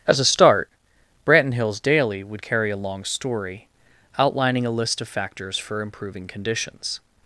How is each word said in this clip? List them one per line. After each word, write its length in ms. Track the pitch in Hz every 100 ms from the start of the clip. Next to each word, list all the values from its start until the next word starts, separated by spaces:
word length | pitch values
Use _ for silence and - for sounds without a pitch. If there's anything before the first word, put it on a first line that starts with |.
| -
As 120 | 135
a 60 |
start, 420 | 131 - 170 98 - _ _ _ _ _ -
Branton 260 | 160 139
Hills' 260 | 120 110 104
"Daily" 440 | 135 151 120 98
would 200 | 98 107
carry 300 | - 113 107
a 60 | 101
long 260 | 98 98
story, 640 | 95 - 135 117 95 98 _ _ _ _ _ -
outlining 480 | 139 135 131 123
a 60 | 120
list 300 | 117 113 -
of 80 | 117
factors 500 | - 98 - 95 92
for 240 | - 107
improving 460 | 107 - 101 92 92
conditions. 720 | 104 104 113 - - - - _ _